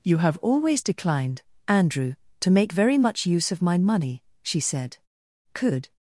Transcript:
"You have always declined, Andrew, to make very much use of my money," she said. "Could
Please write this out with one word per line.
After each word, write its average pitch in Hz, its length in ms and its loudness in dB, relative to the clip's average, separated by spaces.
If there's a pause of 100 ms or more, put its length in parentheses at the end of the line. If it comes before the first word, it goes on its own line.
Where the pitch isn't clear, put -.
"You 170 140 2
have 165 220 2
always 294 420 0
declined, 139 600 -2 (240)
Andrew, 143 480 2 (240)
to 190 100 0
make 196 240 4
very 220 260 2
much 240 280 0
use 175 260 0
of 175 100 -6
my 175 160 2
money," 180 460 -2 (200)
she - 180 -4
said. 127 360 -6 (580)
"Could 139 340 -2 (220)